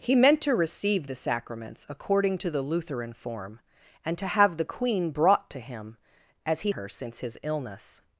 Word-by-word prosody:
He 255 +2 +3
meant 280 +5 +8
to 280 -4 +3
receive 175 -2 +2
the 135 - -5
sacraments 120 -2 -3
according 195 +6 +1
to 175 - -2
the 145 -3 -2
Lutheran 140 -6 -4
form, 115 -2 -10 0.5
and 165 +1 -2
to 190 +1 -1
have 205 -2 +5
the 165 - -1
Queen 190 -5 -1
brought 170 +7 +4
to 135 - 0
him, 115 -2 -12 0.5
as 160 0 +1
he 205 0 +1
her 100 - -3
since 115 +2 -4
his 120 -2 -5
illness. 145 -9 -5
155 Hz, 185 wpm, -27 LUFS, 120-195 Hz, 0.5 s, meant